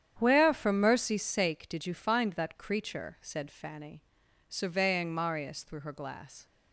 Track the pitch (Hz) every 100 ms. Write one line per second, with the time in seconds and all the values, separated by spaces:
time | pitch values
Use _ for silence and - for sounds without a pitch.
0 | _ - 233 277 320 277 214 202 208 240
1 | - 214 - - 175 151 - 165 180 170
2 | - 233 226 170 160 - - 208 - 156
3 | - - - 156 147 - 151 151 147 151
4 | _ _ _ _ _ - 190 175 190 180
5 | 170 165 170 160 139 147 - 151 147 143
6 | 139 - - - - _ _